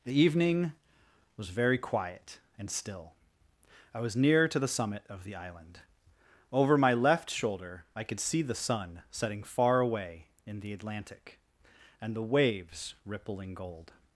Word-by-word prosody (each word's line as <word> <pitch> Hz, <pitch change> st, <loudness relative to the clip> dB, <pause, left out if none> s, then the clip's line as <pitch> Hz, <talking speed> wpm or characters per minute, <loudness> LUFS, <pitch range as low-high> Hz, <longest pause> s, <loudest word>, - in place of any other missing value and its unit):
The 130 Hz, +3 st, 0 dB
evening 170 Hz, +1 st, +4 dB, 0.7 s
was 105 Hz, -4 st, -9 dB
very 120 Hz, +6 st, +3 dB
quiet -, -, -6 dB, 0.2 s
and -, -, -9 dB
still. -, -, -6 dB, 0.8 s
I 115 Hz, -, -8 dB
was 115 Hz, -1 st, -4 dB
near 155 Hz, +5 st, +6 dB
to 160 Hz, -1 st, -2 dB
the 135 Hz, -2 st, +1 dB
summit 110 Hz, -5 st, -2 dB
of 95 Hz, -2 st, -15 dB
the 100 Hz, 0 st, -11 dB
island. 85 Hz, -1 st, -15 dB, 0.7 s
Over 135 Hz, +3 st, +5 dB
my 130 Hz, -4 st, +6 dB
left 160 Hz, +7 st, +4 dB
shoulder 90 Hz, -3 st, -4 dB
I 110 Hz, -, -6 dB
could 110 Hz, -1 st, -7 dB
see 160 Hz, +8 st, +1 dB
the 125 Hz, -8 st, -4 dB
sun 95 Hz, -8 st, -4 dB
setting 105 Hz, -3 st, -4 dB
far 125 Hz, +3 st, +3 dB
away 95 Hz, -10 st, -2 dB, 0.2 s
in 105 Hz, -1 st, -10 dB
the 105 Hz, 0 st, -9 dB
Atlantic, 105 Hz, 0 st, -11 dB, 0.6 s
and 110 Hz, +1 st, -6 dB
the 110 Hz, -, -4 dB
waves 110 Hz, -, +1 dB
rippling 100 Hz, -2 st, -9 dB
gold. 90 Hz, -3 st, -13 dB
110 Hz, 155 wpm, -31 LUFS, 95-130 Hz, 0.8 s, near